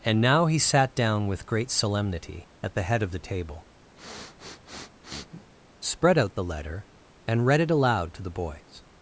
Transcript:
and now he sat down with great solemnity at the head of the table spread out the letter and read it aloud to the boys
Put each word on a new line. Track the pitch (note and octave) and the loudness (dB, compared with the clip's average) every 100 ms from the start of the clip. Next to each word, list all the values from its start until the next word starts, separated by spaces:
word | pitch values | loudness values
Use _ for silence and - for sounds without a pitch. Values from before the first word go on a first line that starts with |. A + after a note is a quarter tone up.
and | A#2 A2 | 2 4
now | A#2+ D3+ E3 | 4 4 4
he | D#3+ | 2
sat | - C#3 C3+ | 2 2 2
down | - A2+ G#2+ G2+ | 2 2 2 0
with | F#2+ | -4
great | - A2 B2+ | -2 -2 -2
solemnity | - G#2+ G#2 G#2 E2+ - E2 - - | -2 0 0 0 -4 -8 -14 -16 -10
at | G2 | -6
the | - | -4
head | F#2 A#2 | -2 0
of | G2 | -2
the | F2 | -6
table | - F#2+ D#2+ D#2 - - - - - - - - - - - - - - - - - - - - - - | -6 -6 -6 -12 -16 -20 -20 -20 -18 -16 -18 -18 -20 -20 -18 -18 -18 -20 -14 -14 -14 -18 -20 -20 -20 -10
spread | - - E3+ E3 | -8 2 4 4
out | G#2 | 2
the | - | -2
letter | F2+ D#2 D2+ F2+ - - - - | -4 -6 -8 -10 -12 -20 -20 -12
and | - A#2 B2 | 0 2 4
read | D3+ | 4
it | D#3+ | 4
aloud | D#3 B2+ G#2+ E2+ | 4 4 2 -2
to | - | -8
the | F#2 | -8
boys | F2 E2+ D#2 - - - - | -6 -6 -8 -18 -20 -20 -20